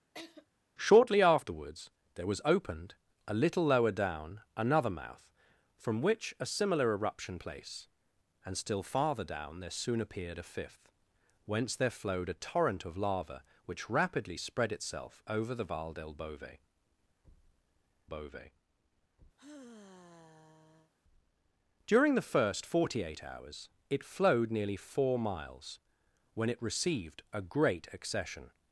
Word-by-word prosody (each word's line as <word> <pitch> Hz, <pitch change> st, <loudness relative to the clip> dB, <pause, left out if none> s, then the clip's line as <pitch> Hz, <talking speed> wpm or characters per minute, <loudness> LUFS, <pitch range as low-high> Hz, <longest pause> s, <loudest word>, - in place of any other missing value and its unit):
Shortly 205 Hz, -4 st, +9 dB
afterwards 135 Hz, -, +3 dB, 0.2 s
there -, -, -8 dB
was 105 Hz, -, -1 dB
opened, 90 Hz, -, +1 dB, 0.3 s
a 105 Hz, -, -4 dB
little 165 Hz, -, +3 dB
lower 125 Hz, -5 st, +6 dB
down, 95 Hz, -1 st, -4 dB
another 120 Hz, +1 st, +3 dB
mouth, 80 Hz, -, -13 dB, 0.4 s
from 110 Hz, -1 st, -3 dB
which 220 Hz, +5 st, +1 dB
a -, -, -4 dB
similar 175 Hz, -, +2 dB
eruption 100 Hz, -3 st, -4 dB
place; -, -, -11 dB, 0.6 s
and 95 Hz, -1 st, -8 dB
still 100 Hz, -2 st, -2 dB
farther -, -, 0 dB
down 90 Hz, +3 st, -9 dB
there 85 Hz, 0 st, -10 dB
soon 120 Hz, +5 st, -1 dB
appeared 95 Hz, -6 st, -7 dB
a 85 Hz, -, -9 dB
fifth, -, -, -12 dB, 0.5 s
whence 110 Hz, +2 st, -1 dB
there 130 Hz, -1 st, +2 dB
flowed 95 Hz, -4 st, -4 dB
a -, -, -5 dB
torrent 155 Hz, -, 0 dB
of 85 Hz, -, -10 dB
lava 95 Hz, -4 st, -3 dB, 0.2 s
which -, -, -9 dB
rapidly -, -, 0 dB
spread -, -, -2 dB
itself -, -, -8 dB
over 110 Hz, +4 st, -3 dB
the 115 Hz, -3 st, -4 dB
Val 80 Hz, -1 st, -6 dB
del 80 Hz, 0 st, -11 dB
Bove 75 Hz, -1 st, -12 dB, 1.5 s
Bove. 75 Hz, -2 st, -13 dB, 3.3 s
During 265 Hz, +6 st, +6 dB
the 220 Hz, -, 0 dB
first -, -, +2 dB
forty 165 Hz, -10 st, +1 dB
eight 75 Hz, -2 st, -10 dB
hours -, -, -13 dB, 0.2 s
it 140 Hz, -, -2 dB
flowed 120 Hz, -13 st, +3 dB
nearly 100 Hz, -2 st, -2 dB
four 130 Hz, +8 st, 0 dB
miles, 85 Hz, -, -7 dB, 0.5 s
when 115 Hz, +1 st, -1 dB
it 120 Hz, -, -4 dB
received 110 Hz, -, -2 dB
a 105 Hz, -, -4 dB
great 95 Hz, -, +1 dB
accession. 60 Hz, -, -6 dB
105 Hz, 125 wpm, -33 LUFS, 90-135 Hz, 3.3 s, Shortly